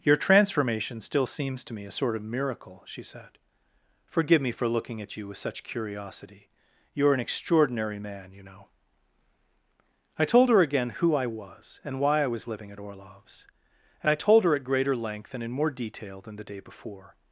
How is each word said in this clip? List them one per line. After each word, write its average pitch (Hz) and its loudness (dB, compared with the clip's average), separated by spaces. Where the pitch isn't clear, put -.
"Your 147 6
transformation 139 2
still 135 0
seems 135 -4
to 120 -10
me 101 -8
a 98 -10
sort 120 -2
of 104 -6
miracle," 110 -6
she - -14
said. - -14
"Forgive 160 4
me 127 0
for 120 -2
looking 117 -2
at - -10
you 104 -8
with 98 -8
such - -6
curiosity. 101 -10
You 143 4
are 143 6
an 131 2
extraordinary 120 2
man, 98 -10
you 98 -18
know." 98 -18
I 160 2
told 247 6
her 208 8
again 131 2
who 165 2
I 131 0
was, 107 -8
and 131 -6
why 147 2
I 135 0
was 120 -4
living 104 -8
at 101 -14
Orlov's, 98 -14
and 147 2
I 151 4
told 208 6
her 160 4
at 139 -6
greater 135 2
length 107 -6
and 120 -6
in 117 -6
more 147 0
detail 104 -8
than 104 -14
the 101 -12
day 101 -8
before. 98 -14